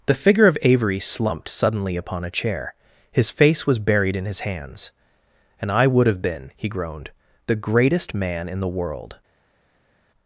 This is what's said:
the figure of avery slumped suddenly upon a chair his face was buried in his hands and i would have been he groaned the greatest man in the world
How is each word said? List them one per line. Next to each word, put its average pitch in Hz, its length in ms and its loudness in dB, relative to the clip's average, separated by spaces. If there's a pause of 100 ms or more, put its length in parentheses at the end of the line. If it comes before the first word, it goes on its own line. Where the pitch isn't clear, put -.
the 139 80 2
figure 208 320 6
of 156 160 4
avery 117 360 4
slumped 98 500 -4
suddenly 101 460 0
upon 87 280 -6
a 87 80 -8
chair 85 420 -6 (380)
his - 180 2
face 156 380 2
was 131 100 2
buried 101 380 0
in 95 100 -4
his 101 140 -6
hands 78 500 -8 (720)
and 101 100 -4
i 113 140 4
would 123 220 4
have 92 160 0
been 76 320 -6
he - 140 -6
groaned 82 420 -8 (340)
the 117 100 2
greatest 120 600 0
man 87 340 -4
in 95 140 -4
the 90 120 -2
world 76 440 -6 (1080)